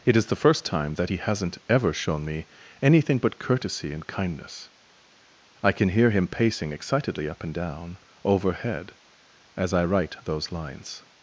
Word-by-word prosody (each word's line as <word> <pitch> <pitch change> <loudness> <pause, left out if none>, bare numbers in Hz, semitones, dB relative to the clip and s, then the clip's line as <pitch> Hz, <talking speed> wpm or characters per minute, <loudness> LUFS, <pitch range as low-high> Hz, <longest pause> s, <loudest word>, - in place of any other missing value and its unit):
It 125 -2 +6
is 115 0 +3
the - - 0
first 150 +1 +4
time 75 -1 -2
that 90 +4 -2
he 95 - -1
hasn't 95 -2 -2
ever - - +4
shown 75 -1 -2
me 80 +1 -6 0.3
anything 145 -1 +6
but - - 0
courtesy 105 - -2
and 80 +1 -10
kindness. 90 -7 -6 0.9
I - - +5
can 100 - +2
hear 115 +4 +5
him 95 -4 +2
pacing 110 -9 0
excitedly 75 - -2
up 80 - -11
and 80 -2 -6
down 85 +2 -7 0.2
overhead 95 -5 0 0.6
as 95 -1 -1
I 90 -1 +4
write 90 -2 +1
those 75 +3 -4
lines. 80 -6 -9
90 Hz, 165 wpm, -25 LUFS, 80-110 Hz, 0.9 s, It